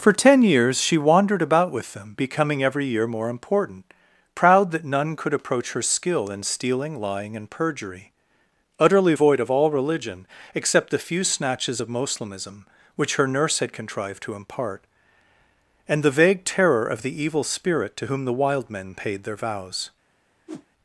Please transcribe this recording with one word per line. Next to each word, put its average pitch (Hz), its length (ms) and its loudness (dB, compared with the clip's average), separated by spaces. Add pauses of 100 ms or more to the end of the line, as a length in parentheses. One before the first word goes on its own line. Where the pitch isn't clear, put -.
For 208 120 6
ten 262 280 6
years 131 400 4
she - 160 2
wandered 175 460 4
about 160 280 2
with 120 220 -8
them, 104 240 -16
becoming 143 460 0
every 139 240 -2
year 113 180 0
more 113 240 -4
important, 123 560 -4 (480)
proud 185 380 6
that 160 120 -4
none 147 320 -2
could 147 160 -4
approach 131 420 -4
her 120 100 -4
skill 131 480 -2
in 101 100 -10
stealing, 127 580 -4
lying, 104 380 -6
and 107 100 -12
perjury, 101 640 -8 (680)
utterly 175 340 6
void 147 300 4
of 117 100 -2
all 151 220 2
religion, 127 520 -4 (300)
except - 360 0
the 139 80 -2
few 180 260 -4
snatches 131 560 -4
of 113 100 -6
Moslemism 104 760 -8 (280)
which 147 200 -2
her 139 120 2
nurse 143 300 0
had 123 160 -4
contrived 104 480 -10
to 110 140 -10
impart, 101 500 -10 (1040)
and 151 140 0
the 147 80 6
vague 175 340 4
terror 147 400 2
of 120 160 -4
the 143 220 -6
evil 156 200 -2
spirit 139 540 -4
to 113 100 -8
whom 135 200 -4
the 123 80 -2
wild 139 360 -2
men 95 260 -12
paid 98 280 -6
their 107 140 -8
vows. 98 540 -8 (920)